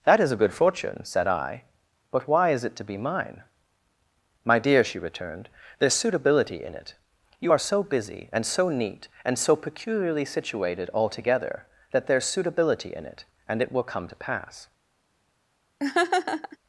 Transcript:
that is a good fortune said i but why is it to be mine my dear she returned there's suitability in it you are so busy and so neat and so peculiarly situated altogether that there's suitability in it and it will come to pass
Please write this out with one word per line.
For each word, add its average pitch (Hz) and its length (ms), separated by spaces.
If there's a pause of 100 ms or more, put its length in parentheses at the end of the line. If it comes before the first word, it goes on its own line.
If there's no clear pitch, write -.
that 196 160
is 160 120
a 107 100
good 104 100
fortune - 540
said 90 220
i 90 360 (460)
but 131 180
why 165 220
is 127 140
it 120 140
to 117 60
be 104 140
mine 139 460 (1000)
my 117 140
dear 127 260
she - 140
returned 87 500 (300)
there's 139 160
suitability 143 720
in 85 100
it - 220 (440)
you 170 140
are 151 80
so 202 240
busy 104 500
and 113 140
so 185 220
neat 117 400 (160)
and 127 120
so 151 200
peculiarly 165 680
situated 92 680
altogether 110 720 (240)
that 127 160
there's 131 200
suitability 170 680
in 78 120
it - 180 (240)
and 110 120
it 127 120
will 127 120
come 87 240
to - 120
pass - 500 (2000)